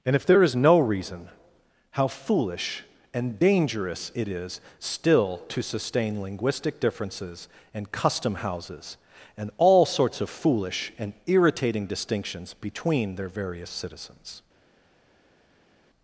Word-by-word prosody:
And 130 Hz, +2 st, +3 dB
if 140 Hz, -, 0 dB
there 185 Hz, +1 st, +8 dB
is 150 Hz, -8 st, +3 dB
no 155 Hz, +7 st, +8 dB
reason, 95 Hz, -, -2 dB, 0.6 s
how 135 Hz, -1 st, +1 dB
foolish 135 Hz, -9 st, -2 dB, 0.3 s
and 120 Hz, -2 st, -4 dB
dangerous 150 Hz, -, +1 dB
it 115 Hz, -3 st, -3 dB
is 90 Hz, -1 st, -7 dB, 0.2 s
still 100 Hz, -, +2 dB
to -, -, -4 dB
sustain 105 Hz, -4 st, -3 dB
linguistic 130 Hz, +10 st, -3 dB
differences 95 Hz, -4 st, -5 dB, 0.2 s
and 105 Hz, -2 st, -9 dB
custom -, -, 0 dB
houses, 85 Hz, -1 st, -8 dB, 0.4 s
and 105 Hz, 0 st, -8 dB
all 180 Hz, 0 st, +8 dB
sorts -, -, 0 dB
of -, -, -3 dB
foolish 110 Hz, -, -1 dB
and 105 Hz, -2 st, -7 dB
irritating 150 Hz, -, +3 dB
distinctions 95 Hz, -6 st, -5 dB
between 105 Hz, -, -2 dB
their 95 Hz, 0 st, -7 dB
various 90 Hz, -3 st, -8 dB
citizens! -, -, -11 dB
110 Hz, 120 wpm, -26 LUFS, 95-140 Hz, 0.6 s, there